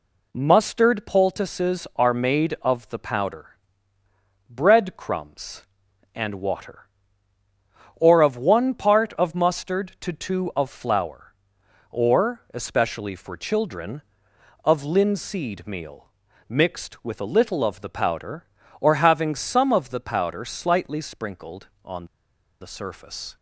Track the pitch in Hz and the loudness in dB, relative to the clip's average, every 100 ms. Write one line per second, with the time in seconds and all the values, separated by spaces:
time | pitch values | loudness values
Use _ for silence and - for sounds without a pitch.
0 | _ _ _ 120 143 190 - - 233 214 | _ _ _ -4 4 4 4 2 2 2
1 | - 196 190 - 190 - 180 180 - - | 0 2 2 0 -8 -4 -4 -4 -8 0
2 | 123 120 127 143 156 156 127 123 - 117 | 2 2 0 0 0 -2 -2 -2 -4 -12
3 | - 110 98 80 - _ _ _ _ _ | -4 -2 -2 -6 -20 _ _ _ _ _
4 | _ _ _ _ _ 120 165 226 190 - | _ _ _ _ _ 0 6 6 4 -12
5 | - 87 76 - - - _ _ _ _ | -6 -6 -6 -16 -16 -18 _ _ _ _
6 | _ - 110 98 98 90 - - _ _ | _ -8 -6 -4 -4 -6 -10 -20 _ _
7 | _ _ _ _ _ _ _ _ - _ | _ _ _ _ _ _ _ _ -20 _
8 | 165 170 151 123 139 220 254 - 208 214 | 6 8 6 4 2 4 2 0 2 4
9 | 220 - 175 175 175 170 - 185 185 _ | 2 -2 -2 2 0 0 -6 -6 -6 _
10 | - 160 - 185 185 - 135 - 123 104 | -10 -8 -4 -4 -2 -2 -4 -6 0 0
11 | 82 65 - _ _ _ _ _ _ 120 | 0 -10 -20 _ _ _ _ _ _ 0
12 | 120 131 220 240 _ 120 - 123 117 - | 4 4 2 -4 _ -12 -2 0 0 -2
13 | 104 92 - 87 - 214 208 92 87 143 | -8 -8 -12 -12 -4 -4 -4 -8 -10 -10
14 | _ _ _ _ _ _ - 156 143 180 | _ _ _ _ _ _ 2 2 2 2
15 | 208 202 - 190 127 98 98 95 80 71 | 2 -2 -6 -6 -6 -8 -8 -10 -10 -16
16 | _ _ _ _ _ 123 170 - - - | _ _ _ _ _ 2 2 0 -16 -12
17 | 117 107 104 185 233 170 110 95 - - | -10 -8 0 0 0 0 -2 -4 -12 -2
18 | 98 82 92 156 _ _ _ - 151 147 | -2 -2 -8 -14 _ _ _ 2 2 6
19 | 165 156 160 147 - 247 277 214 131 123 | 4 4 0 -4 0 0 2 0 0 -10
20 | - 104 87 85 120 - 170 180 - 151 | -4 -2 -2 -6 -12 -6 0 0 0 -8
21 | - - 107 92 80 92 - _ - 90 | -8 -10 -10 -10 -14 -14 -18 _ -12 -12
22 | 85 _ _ _ _ _ 92 - 98 87 | -12 _ _ _ _ _ -18 -12 -12 -12
23 | 71 - - _ | -16 -16 -16 _